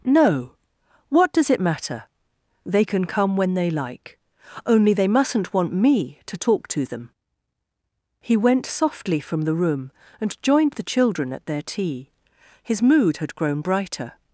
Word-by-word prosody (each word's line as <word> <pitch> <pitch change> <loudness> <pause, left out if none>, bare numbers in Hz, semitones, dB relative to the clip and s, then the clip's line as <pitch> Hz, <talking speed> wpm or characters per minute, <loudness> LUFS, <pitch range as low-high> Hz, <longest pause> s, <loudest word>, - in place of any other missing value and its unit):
'No. 205 - +3 0.5
What 350 +5 +4
does 320 -4 +2
it 260 - +3
matter? 170 -4 -3 0.6
They 205 +4 +2
can 185 -1 -1
come 195 +1 0
when 190 -1 +1
they 175 -2 0
like, 140 -6 -7 0.5
only 215 -3 +5
they 195 -2 +1
mustn't 230 -4 +1
want 180 -2 0
me 200 - +2
to 195 - -9
talk 220 +2 0
to 145 -4 -2
them.' 120 -1 -12 1.1
He 235 - +1
went 245 +3 +3
softly 205 - -2
from 155 +2 -5
the 155 0 -1
room, 150 -6 -2 0.3
and 215 -2 -5
joined 290 +2 +3
the - - -8
children 205 - 0
at 130 - -10
their 150 -2 -4
tea. 150 - -6 0.5
His 230 -2 -3
mood 250 - +5
had 155 - -7
grown 150 -2 -2
brighter. 185 -8 -3
190 Hz, 160 wpm, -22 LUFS, 155-235 Hz, 1.1 s, only